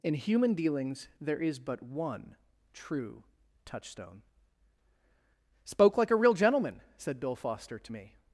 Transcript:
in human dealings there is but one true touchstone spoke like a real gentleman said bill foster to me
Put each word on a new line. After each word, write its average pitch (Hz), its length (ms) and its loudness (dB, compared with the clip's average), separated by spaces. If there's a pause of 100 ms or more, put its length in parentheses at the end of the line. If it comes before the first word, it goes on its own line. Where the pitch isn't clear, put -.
in 160 120 2
human 226 400 2
dealings 143 520 -2 (120)
there 151 220 -2
is 151 180 -2
but 123 240 -6
one 120 540 -8 (340)
true - 540 -8 (400)
touchstone 98 560 -12 (1400)
spoke 202 320 6
like 226 140 2
a 220 100 4
real 233 140 8
gentleman 202 480 2 (140)
said 135 220 -6
bill 127 160 -4
foster 113 440 -6
to - 140 -14
me 101 260 -12 (160)